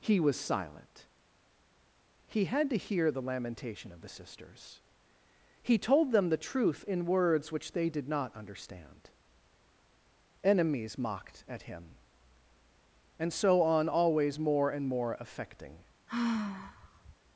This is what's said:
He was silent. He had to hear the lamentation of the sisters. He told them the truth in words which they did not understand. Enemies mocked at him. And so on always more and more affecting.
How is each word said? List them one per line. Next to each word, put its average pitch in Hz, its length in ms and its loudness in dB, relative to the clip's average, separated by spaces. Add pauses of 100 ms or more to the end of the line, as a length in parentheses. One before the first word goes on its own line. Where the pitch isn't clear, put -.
He 208 180 4
was 147 160 4
silent. - 680 -8 (1200)
He 208 200 0
had 269 240 0
to 262 80 0
hear 165 340 0
the 131 100 -6
lamentation 120 680 -6
of 85 100 -18
the 98 80 -16
sisters. - 760 -20 (800)
He 233 160 4
told 277 320 4
them 196 180 4
the 160 80 4
truth 208 500 0
in 180 200 -2
words 170 440 2
which 156 220 -6
they 170 180 -2
did 139 200 -4
not 143 260 -4
understand. 90 760 -16 (1300)
Enemies 160 540 2
mocked - 500 -6
at 123 160 -10
him. 85 320 -12 (1200)
And 165 160 -4
so 185 280 4
on 160 260 4
always 151 500 2
more 147 320 2
and 143 160 -4
more 123 340 -2
affecting. 82 680 -12 (1500)